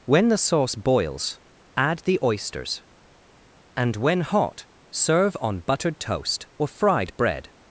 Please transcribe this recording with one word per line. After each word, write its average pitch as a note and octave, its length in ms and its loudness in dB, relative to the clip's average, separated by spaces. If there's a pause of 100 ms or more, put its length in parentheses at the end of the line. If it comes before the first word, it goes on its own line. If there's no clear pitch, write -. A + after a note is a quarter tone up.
When F3 240 4
the A3 80 4
sauce D3 360 2
boils, G2 640 0 (380)
add D#3 220 0
the F#3 240 0
oysters; G2+ 580 -4 (960)
and A#2+ 180 0
when D3+ 260 0
hot D#3+ 440 0 (240)
serve F#3 500 0
on G2+ 200 -2
buttered C#3+ 400 -2
toast - 480 -4 (100)
or D3 100 0
fried D#3 500 0
bread. E2 340 -2 (200)